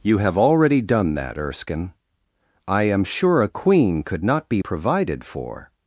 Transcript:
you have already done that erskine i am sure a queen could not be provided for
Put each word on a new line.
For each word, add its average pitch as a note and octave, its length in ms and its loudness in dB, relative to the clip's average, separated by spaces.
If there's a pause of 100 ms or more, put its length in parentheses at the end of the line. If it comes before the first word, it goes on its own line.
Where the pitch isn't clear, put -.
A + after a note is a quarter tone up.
you G#2+ 140 2
have F#2+ 200 0
already C#3+ 440 4
done G#2 340 0
that C2 220 -8
erskine D#2 540 -6 (760)
i G2+ 160 0
am G2+ 200 0
sure F3 380 2
a G#2 60 2
queen A2 560 2
could E2 200 -6
not C#3 260 -2
be G2+ 120 0
provided F#2+ 680 -4
for - 480 -12 (140)